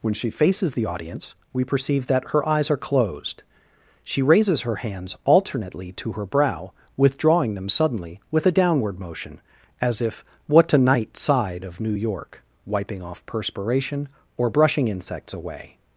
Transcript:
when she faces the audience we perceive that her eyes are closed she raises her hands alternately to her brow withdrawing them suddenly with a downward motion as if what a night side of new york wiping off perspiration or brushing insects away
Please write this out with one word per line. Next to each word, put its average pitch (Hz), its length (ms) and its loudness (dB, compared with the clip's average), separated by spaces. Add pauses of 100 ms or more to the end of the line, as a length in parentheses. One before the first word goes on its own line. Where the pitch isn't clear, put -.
when 110 120 0
she 113 160 -4
faces 170 440 4
the 110 120 -2
audience 85 500 -10 (180)
we 127 100 0
perceive 135 440 -2
that 127 220 0
her 151 180 0
eyes 151 220 0
are 147 80 2
closed 98 680 -2 (600)
she - 180 -4
raises 170 400 4
her 113 160 -4
hands 95 380 -6 (100)
alternately 107 680 0
to - 200 -8
her 104 120 -6
brow 95 480 -2 (240)
withdrawing 139 560 2
them 98 160 -6
suddenly 98 500 -2 (120)
with 160 140 0
a 190 60 6
downward 147 480 2
motion 82 420 -12 (380)
as 123 220 0
if 113 240 -4 (220)
what 160 260 6
a 147 40 6
night 127 400 4
side 98 460 0
of 85 160 -12
new 110 140 -2
york 101 500 -6 (240)
wiping 101 360 -4
off 87 240 -12
perspiration 123 800 -2 (300)
or 120 120 0
brushing 147 400 2
insects 92 460 -4
away 80 440 -12 (180)